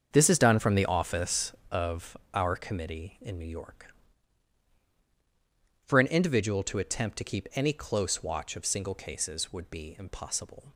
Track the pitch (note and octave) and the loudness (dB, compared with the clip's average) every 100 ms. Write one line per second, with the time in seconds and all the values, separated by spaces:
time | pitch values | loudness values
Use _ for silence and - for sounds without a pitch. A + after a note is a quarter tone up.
0 | _ C#3 D#3 F3 A#2+ A2 A2 G2 F#2+ F2 | _ 6 6 8 8 6 4 4 4 0
1 | E2 F2 F2 - - - - F#2+ E2+ E2 | 0 -4 -2 -2 -4 -10 -6 -2 -2 -4
2 | - - _ G2+ F2+ F#2 - F#2+ E2 D#2+ | -10 -18 _ -2 0 -2 -4 -6 -6 -8
3 | D#2+ - - F2+ E2 D#2+ - - - _ | -10 -12 -10 -8 -8 -10 -12 -18 -20 _
4 | _ _ _ _ _ _ _ _ _ _ | _ _ _ _ _ _ _ _ _ _
5 | _ _ _ _ _ _ _ _ - C3+ | _ _ _ _ _ _ _ _ 4 4
6 | C3+ D#3+ F3+ B2 G#2 G2 - G#2 F#2 - | 6 2 4 2 2 -2 -2 -4 -4 -2
7 | A2 - - G#2 - - D3 D3 - G#2+ | -4 -4 -4 -6 -4 0 0 -2 -2 0
8 | F#2 - E2+ D#2+ - - - G#2 G2 F#2+ | 0 -2 -4 -6 -6 -6 -4 -2 -4 -8
9 | - C2+ - D#2+ - F#2 E2 E2 D#2 - | -10 -8 -6 -6 -6 -8 -10 -10 -10 -12
10 | F#2 - E2 - - - C#3+ | -12 -10 -8 -8 -8 -18 -20